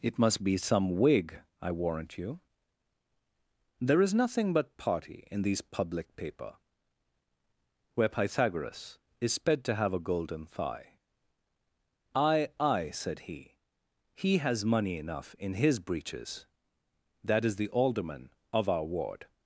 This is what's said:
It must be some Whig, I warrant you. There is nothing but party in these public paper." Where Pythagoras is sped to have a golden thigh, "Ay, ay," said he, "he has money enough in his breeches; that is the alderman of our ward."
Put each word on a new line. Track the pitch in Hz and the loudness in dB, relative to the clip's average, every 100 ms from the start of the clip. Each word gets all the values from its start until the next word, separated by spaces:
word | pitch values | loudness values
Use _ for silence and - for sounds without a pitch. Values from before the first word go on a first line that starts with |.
It | 113 117 | -2 2
must | 113 - | 2 4
be | 98 95 | 2 0
some | - 107 95 90 | 2 2 2 4
Whig, | 135 131 78 - _ _ | 4 4 0 -14 _ _
I | 90 | -6
warrant | 85 85 80 80 - | -2 -2 -2 -8 -8
you. | 90 170 _ _ _ _ _ _ _ _ _ _ _ _ _ _ | -8 -10 _ _ _ _ _ _ _ _ _ _ _ _ _ _
There | 127 160 | 4 4
is | 190 | 6
nothing | 214 247 240 208 | 4 2 2 2
but | 165 139 - | 2 0 -4
party | - 85 - - - | 0 0 -2 -18 -6
in | 101 | -2
these | 98 98 | 0 0
public | - - 87 85 - | -2 -4 -2 -2 -6
paper." | - 78 - 57 - _ _ _ _ _ _ _ _ _ _ _ _ _ | -10 -10 -8 -14 -14 _ _ _ _ _ _ _ _ _ _ _ _ _
Where | - 110 | 0 2
Pythagoras | - 104 - 120 85 65 - - - _ _ | 2 -2 2 0 0 -6 -10 -18 -20 _ _
is | 117 | -2
sped | - - 147 | 0 0 0
to | 123 | 0
have | 107 101 | 0 0
a | 92 | -2
golden | 82 87 82 80 | -2 -2 -2 -8
thigh, | 80 - 73 - - _ _ _ _ _ _ _ _ _ _ _ _ | -10 -6 -6 -6 -16 _ _ _ _ _ _ _ _ _ _ _ _
"Ay, | 135 151 156 147 - | 0 2 2 0 -2
ay," | 147 104 80 | 0 2 -2
said | - - 78 | -6 -6 -6
he, | - 73 - _ _ _ _ _ _ | -10 -14 -14 _ _ _ _ _ _
"he | - 190 190 | -4 0 2
has | 139 117 | 2 0
money | 104 113 101 85 | 2 2 2 -4
enough | 80 76 - - | -6 -8 -10 -8
in | 98 | -6
his | 92 151 120 | 2 2 2
breeches; | 87 82 - 62 58 - - _ _ _ _ _ _ _ | -2 -6 -4 -10 -12 -14 -18 _ _ _ _ _ _ _
that | - 107 | 0 2
is | 113 | 2
the | 98 104 | 0 -2
alderman | 123 131 110 82 69 65 _ _ | 2 2 0 -4 -8 -14 _ _
of | 113 101 | 0 2
our | 85 | 0
ward." | 80 85 57 50 - _ | 0 -4 -4 -8 -16 _